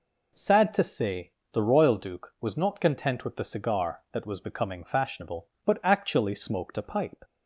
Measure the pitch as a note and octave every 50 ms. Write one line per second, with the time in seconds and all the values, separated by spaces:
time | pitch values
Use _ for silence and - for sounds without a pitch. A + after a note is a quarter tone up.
0 | _ _ _ _ _ _ _ - - - G3 G#3+ G#3+ G#3+ - - D#3 - - -
1 | B2 G2+ F#2 F2+ F2 _ _ _ _ _ - A#2 G#2 A2 B2+ D3+ D#3+ C#3 A2 F#2+
2 | - G2 F2+ F2 - - _ _ - A2 - D3+ F3 G3+ - - - E3 C#3 -
3 | - C#3 B2 B2 - B2 - - - - - G#2+ G2+ A#2 G#2+ G2 F2 E2 D2 -
4 | _ _ - A#2 - G#2+ G2+ F#2+ _ G#2+ _ - A2+ G2 F#2 F2+ E2+ - - C3+
5 | C3+ - - - F2 D#2+ F2 E2 - _ _ _ _ - G#3 - - F3+ G3+ -
6 | - - - C3 A2 G2+ G2+ - - - A2 F#2 E2+ - - G#2+ - - - G#3
7 | D#3+ - - _ - _ _ _ _